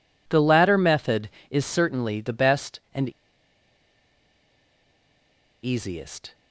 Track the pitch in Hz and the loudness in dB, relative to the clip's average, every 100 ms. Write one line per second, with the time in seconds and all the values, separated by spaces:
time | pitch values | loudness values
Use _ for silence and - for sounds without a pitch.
0 | _ _ _ 160 151 156 185 202 175 151 | _ _ _ 2 4 4 4 4 2 2
1 | - 110 107 - _ 143 135 - 170 127 | 0 -4 -4 -18 _ -4 -2 -2 -2 -2
2 | 113 107 110 117 131 139 - - _ 135 | -4 -6 -8 0 2 2 -4 -20 _ -6
3 | 131 - _ _ _ _ _ _ _ _ | -6 -8 _ _ _ _ _ _ _ _
4 | _ _ _ _ _ _ _ _ _ _ | _ _ _ _ _ _ _ _ _ _
5 | _ _ _ _ _ _ 123 123 101 82 | _ _ _ _ _ _ -6 -6 -6 -12
6 | 67 - - _ _ | -14 -18 -20 _ _